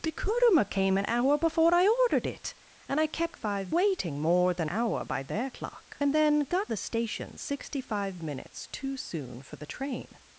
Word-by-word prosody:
The 320 - 0
kuruma 420 - +3
came 195 -1 +2
an 200 - 0
hour 250 +5 +3
before 330 +2 +4
I 360 +2 +5
ordered 485 +3 +3
it - - -5 0.3
and 275 - +1
I 310 - +4
kept 330 +2 -3
five 200 - -3
waiting 335 - +1
more 180 +3 +3
than 165 -3 -2
hour 225 +8 -1
by 135 - -3
their 235 - -3
clock, 260 - -11
and 285 0 +2
then 305 -1 +4
got 360 +8 -1
the 225 - -2
station 230 +1 -4
sixty 280 -1 -4
five 200 -7 -4
minutes 150 -4 -7
too 270 0 -5
soon 130 - -7
for 135 - -12
the 150 - -10
train 270 - -6
260 Hz, 190 wpm, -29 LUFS, 190-320 Hz, 0.3 s, I